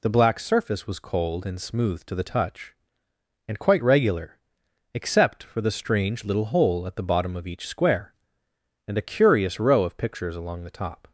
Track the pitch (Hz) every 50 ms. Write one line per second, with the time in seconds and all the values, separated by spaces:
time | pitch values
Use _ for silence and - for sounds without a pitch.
0 | - 113 104 120 117 113 110 - - - 220 233 - - 107 - - - 95 -
1 | - - - 90 85 82 82 90 90 98 92 92 - - - 117 120 107 87 80
2 | - - 95 90 92 - - 127 92 87 _ - - - _ _ _ _ _ _
3 | _ _ _ _ _ _ _ _ _ - 107 - - - 202 170 117 123 135 147
4 | 131 107 90 82 80 - _ _ _ _ _ _ _ _ _ _ _ _ - 120
5 | - - - 214 180 110 - _ - - - 117 104 110 - - - - 113 104
6 | 98 98 117 - - 98 98 107 107 110 127 180 151 98 87 87 87 92 - -
7 | 95 87 87 87 90 90 90 87 85 90 87 - - - - - 170 175 120 87
8 | - - _ _ _ _ _ _ _ _ _ _ _ _ _ _ _ - 104 104
9 | - - - - 220 214 170 110 95 92 - - 107 131 139 113 92 85 - -
10 | - 113 - - 90 85 82 85 85 87 87 87 87 85 - - 101 82 - _
11 | - _